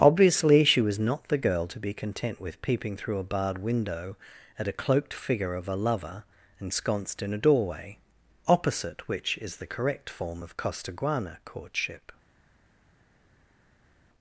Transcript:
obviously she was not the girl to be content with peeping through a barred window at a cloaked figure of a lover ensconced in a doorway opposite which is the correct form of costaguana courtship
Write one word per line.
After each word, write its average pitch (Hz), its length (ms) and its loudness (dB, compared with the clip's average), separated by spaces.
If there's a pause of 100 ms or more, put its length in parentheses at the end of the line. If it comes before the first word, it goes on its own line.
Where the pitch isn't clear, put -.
obviously 156 600 8
she 143 180 4
was 104 160 2
not 110 300 -2
the 151 100 0
girl 90 300 0
to 90 160 -10
be 104 120 -4
content 107 480 -6
with 92 220 -10
peeping 113 340 -2
through 101 220 -4
a 95 60 -4
barred 95 340 -2
window 98 580 -4 (400)
at 98 120 -2
a 98 40 -2
cloaked - 400 0
figure 98 440 -4
of 90 120 -6
a 95 60 -2
lover 101 480 -2 (380)
ensconced 101 600 -4
in 101 140 -4
a 104 40 -4
doorway 101 600 0 (480)
opposite - 640 0
which - 300 -2
is - 180 -10
the 85 100 -12
correct - 420 -4
form 85 360 -8
of - 160 -12
costaguana 101 880 -4
courtship - 680 -10 (2000)